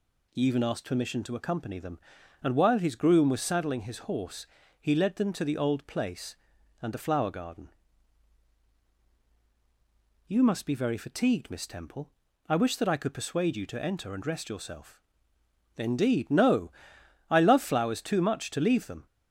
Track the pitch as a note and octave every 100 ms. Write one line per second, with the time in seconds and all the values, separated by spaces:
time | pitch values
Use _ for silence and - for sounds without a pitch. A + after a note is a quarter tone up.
0 | _ _ _ - C3 B2 A#2 A2+ - B2+
1 | B2 B2 G#2+ A#2+ - F3 G#2 F#2 F2 E2+
2 | - - - _ C#3 B2 G3 A#3+ F3 A#2+
3 | D3+ E3+ C#3+ B2+ - F3 D#3 B2+ G#2+ A2+
4 | - D3 F2+ - - _ _ _ - D3
5 | G3 - G3+ F3+ D3+ D3+ D3 C#3+ - E3+
6 | G#2 F2+ - - _ _ _ _ A#2 A#2+
7 | - D3+ G#2 F2+ E2+ E2 - _ _ _
8 | _ _ _ _ _ _ _ _ _ _
9 | _ _ _ _ _ _ _ _ _ _
10 | _ _ _ G#3 B3+ F3+ - B2+ B2 A#2
11 | C#3 - B3+ G#3 - F2+ - F2+ E2+ -
12 | D3+ _ _ _ - D#3+ B3+ - G3 D3+
13 | G3+ - - E3+ F3+ A2+ F#2+ A#2+ D#3 F#3
14 | - G2 C#3 D#3+ - G2+ - D#2+ - _
15 | _ _ _ _ _ _ _ - A2+ B2
16 | A3+ G3+ - D3 B3+ C3 E2+ - - -
17 | - _ _ D#3+ E3 C4 - B2 A#2 A2+
18 | - G3+ F#3 A3 - - F#3 B3+ - E2+
19 | - _ _